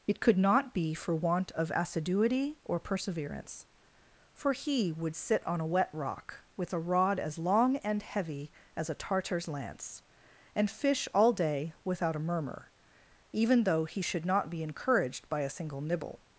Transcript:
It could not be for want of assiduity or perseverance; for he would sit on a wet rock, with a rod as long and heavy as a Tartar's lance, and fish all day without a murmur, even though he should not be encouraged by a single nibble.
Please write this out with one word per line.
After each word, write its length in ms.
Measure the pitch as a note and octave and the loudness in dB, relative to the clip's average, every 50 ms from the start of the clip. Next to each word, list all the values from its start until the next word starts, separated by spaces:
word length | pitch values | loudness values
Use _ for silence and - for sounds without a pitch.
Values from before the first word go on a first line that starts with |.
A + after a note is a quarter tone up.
| _ | _
It 120 | - G#3 - | -2 -2 4
could 180 | - A#3+ G3 | 4 4 6
not 360 | F3+ F#3+ G3 G#3 C4+ C#4 C4+ - | 6 4 6 4 4 2 0 -2
be 200 | F#3+ E3 D#3 D#3 | -2 -2 -2 -2
for 220 | - - - E3 | -4 -2 -2 0
want 360 | D#3+ E3 E3 E3+ F3+ F#3+ - | 0 2 2 2 0 0 -2
of 200 | - - E3 D#3+ - | -2 -2 -2 0 0
assiduity 800 | - F3 - - E3 D#3 F3+ F3+ G3+ A3 A#3 B3+ C4 C#4 D4 D#4 _ _ | -2 -2 0 -2 -4 -2 0 2 2 2 2 2 0 -2 -2 -6 _ _
or 140 | - F3 E3 | -4 -4 -4
perseverance; 880 | - - G3 F#3+ - G#3 E3+ D#3+ D3 C#3+ C#3 C3+ - - - - - _ _ _ _ _ _ _ _ - - _ _ _ _ | -2 -4 -4 -4 -2 -4 -4 -4 -6 -6 -6 -8 -10 -12 -16 -18 -20 _ _ _ _ _ _ _ _ -20 -20 _ _ _ _
for 200 | - - C#4 C4 | 0 0 0 0
he 380 | - - D4 C#4+ B3+ G#3 E3+ | 0 -2 -2 0 0 0 0
would 240 | D#3 D#3+ E3 D#3+ D#3+ | -2 -2 -4 -4 -4
sit 300 | - - - - - - | -6 0 0 0 2 2
on 160 | - F3 E3 | -2 -2 -2
a 40 | D#3+ | -2
wet 240 | D#3+ E3+ F#3 - - - | 2 2 2 2 0 -2
rock, 500 | D#3 C#3+ C3 G2 - - - - - - _ _ | -6 -4 -4 -6 -6 -10 -16 -18 -18 -20 _ _
with 160 | - F3+ - F#3 | -6 -4 -4 -4
a 60 | E3+ | -4
rod 400 | E3 E3+ F3+ F3+ F#3 G3 G3+ F3+ | -2 0 2 4 4 2 2 0
as 180 | - D#3 D#3 | -2 -6 -6
long 400 | E3 D#3+ F3 G3 A3 B3 B3+ C4+ | -4 0 2 4 4 4 4 2
and 260 | - - G#3 G#3+ G#3 | 0 0 -2 -2 -2
heavy 480 | - - - G#3+ F3 D#3+ D3 C#3 C#3+ D3+ - - - - _ | -4 -2 -4 -2 -2 -2 -6 -8 -8 -10 -14 -20 -20 -10 _
as 140 | - D#3 - | -4 -4 -4
a 40 | D3+ | -4
Tartar's 540 | - - - G3 F#3+ - - - E3+ - | -6 -2 0 0 0 0 0 -4 -2 -2
lance, 540 | - D3 C#3+ B2 F#2 - - - - - - _ _ _ _ - - - - - - _ | -4 -6 -6 -6 -8 -10 -12 -14 -14 -14 -18 _ _ _ _ -20 -20 -20 -20 -20 -6 _
and 140 | G3+ G#3+ G3+ | 0 0 0
fish 380 | - - - C#4 C#4 - - - - | 0 0 2 2 2 2 -2 0 2
all 200 | G3 G#3+ A#3+ A3+ | 4 4 4 4
day 400 | - E3+ D#3 D3+ C#3 D3+ E3 - - _ | 4 0 0 0 -2 -4 -6 -8 -6 _
without 320 | F#3 F3+ - F3+ E3 D#3 | -4 -2 0 0 0 0
a 100 | D3+ D#3 | 0 -2
murmur, 440 | E3 E3+ E3 D3+ C3 - - - - _ _ _ _ _ - - _ - _ _ _ - | 0 -2 -2 -2 -4 -8 -10 -14 -20 _ _ _ _ _ -20 -20 _ -20 _ _ _ 0
even 300 | G#3+ A3+ A3 B3+ A#3+ A3 | 0 4 4 4 4 6
though 200 | F#3+ E3 D#3+ D#3+ | 4 2 2 2
he 180 | D#3 - G3 | -2 -2 -4
should 260 | F3 - - E3 D#3+ | -4 -2 -2 -2 0
not 260 | F3+ F#3 G3+ - D#3+ | 2 2 2 2 0
be 120 | E3+ D#3+ D#3+ | -6 -6 -6
encouraged 640 | D#3 D#3 - - C4 B3+ G#3 D3+ B2+ C3+ - - - | -6 -6 -4 2 4 4 4 4 2 -4 -8 -6 -4
by 120 | D3+ D3 | -2 -2
a 80 | C#3+ | -2
single 340 | C#3 - - D#3+ D#3 C#3+ C#3 | -2 -4 -6 -6 -6 -4 -6
nibble. 380 | D3 D#3 F3 D#3+ D3+ - - - _ _ _ | -2 -2 -2 -2 -2 -8 -10 -14 _ _ _